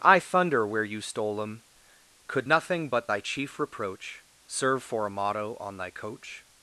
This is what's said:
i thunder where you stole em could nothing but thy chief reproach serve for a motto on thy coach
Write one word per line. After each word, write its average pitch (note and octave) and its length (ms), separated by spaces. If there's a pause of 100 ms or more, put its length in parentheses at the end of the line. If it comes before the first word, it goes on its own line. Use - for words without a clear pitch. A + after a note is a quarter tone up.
i F#3 180
thunder E3+ 460
where G#2+ 180
you G#2+ 180
stole G#2+ 400
em G#2+ 220 (640)
could B2+ 220
nothing D#3+ 440
but A#2+ 200
thy G#2 140
chief - 400
reproach - 640 (220)
serve C3 380
for A2 220
a G2+ 40
motto G#2 500
on G2 180
thy F#2 120
coach - 560 (160)